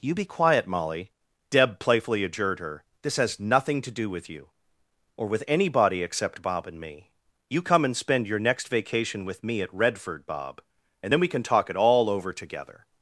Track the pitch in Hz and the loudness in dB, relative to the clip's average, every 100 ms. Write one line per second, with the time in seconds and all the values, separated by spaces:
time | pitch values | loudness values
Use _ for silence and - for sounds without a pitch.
0 | 131 175 202 - 165 139 92 90 80 80 | -4 -4 -6 2 4 4 2 -4 -4 -6
1 | - _ _ _ _ 135 131 98 - 117 | -10 _ _ _ _ 6 6 2 2 2
2 | 117 110 95 90 98 90 82 76 _ _ | 2 -2 -2 -2 -2 -2 -8 -12 _ _
3 | 147 - 113 - 104 131 143 143 123 113 | -6 -2 -2 -2 2 2 2 -4 -6 -6
4 | 107 87 - 78 - _ _ _ _ _ | -6 -6 -10 -16 -18 _ _ _ _ _
5 | _ - 107 107 - 156 196 135 101 90 | _ -8 -2 -2 0 2 2 4 4 4
6 | 85 - 101 - - 90 82 82 80 73 | -4 -4 -4 -4 -6 -6 -8 -14 -14 -16
7 | _ _ _ _ _ 160 175 175 139 120 | _ _ _ _ _ -6 4 4 4 -2
8 | - 131 104 107 113 123 - 117 101 117 | 0 0 0 0 2 0 -2 -2 0 -2
9 | 113 104 95 92 110 113 90 95 117 104 | -2 -6 -8 -8 -6 -4 -4 2 0 0
10 | - 78 - 73 67 - _ _ _ _ | -10 -10 -8 -8 -8 -14 _ _ _ _
11 | 101 151 180 131 113 113 95 92 113 123 | 0 2 2 -2 2 2 2 2 4 4
12 | 107 101 90 85 82 76 60 - _ _ | 2 -2 -4 -10 -12 -12 -12 -20 _ _